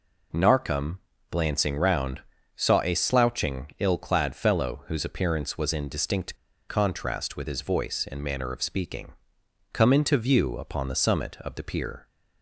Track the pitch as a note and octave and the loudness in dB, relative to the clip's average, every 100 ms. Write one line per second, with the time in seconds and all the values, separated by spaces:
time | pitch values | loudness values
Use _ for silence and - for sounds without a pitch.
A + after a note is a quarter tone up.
0 | _ _ _ E2 F#2+ C3 - C#2+ D2 F#2 | _ _ _ 2 4 4 2 -2 -2 -6
1 | _ _ _ E2+ D#2+ D2 D2+ C#2+ F2+ D#2+ | _ _ _ 0 0 0 -2 2 2 2
2 | C2+ C2 - _ _ - - G2+ F2+ E2+ | 0 -6 -12 _ _ -6 2 2 2 -2
3 | - B2+ A#2+ - D2+ C2+ C#2+ - F#2+ F2 | 2 4 2 2 -4 -4 -10 -2 0 0
4 | - F2 C#2+ - A2 F#2 C2 B1 - D#2+ | 0 0 0 0 2 2 0 -4 -6 -4
5 | C#2+ - F2+ D#2+ C#2+ - D2+ D2+ C#2+ D#2 | -4 -2 0 0 -2 -4 -2 -2 -4 -6
6 | - G2 - - _ _ _ - G2+ - | -2 -2 -2 -12 _ _ _ 0 0 0
7 | B1 G#1+ - - C#2+ C2+ - F2+ A#1 - | -6 -6 -6 -6 -6 -6 -2 -2 -2 -6
8 | - C#2+ C#2+ C2+ C2 C2 - F#2+ F2+ A1+ | -6 -4 -4 -4 -4 -4 -4 -4 -4 -8
9 | G#1 - _ _ _ _ _ - F3+ C#3+ | -12 -20 _ _ _ _ _ 4 6 6
10 | D3 C3 A#2 B2+ C#2 A#1 C#2 D2+ C2+ C2+ | 4 0 4 2 2 -2 -4 -4 -2 0
11 | - F2+ A1 - - - - E2+ B1 - | 2 0 -2 -6 -8 -8 -6 -4 -4 -8
12 | _ _ _ _ | _ _ _ _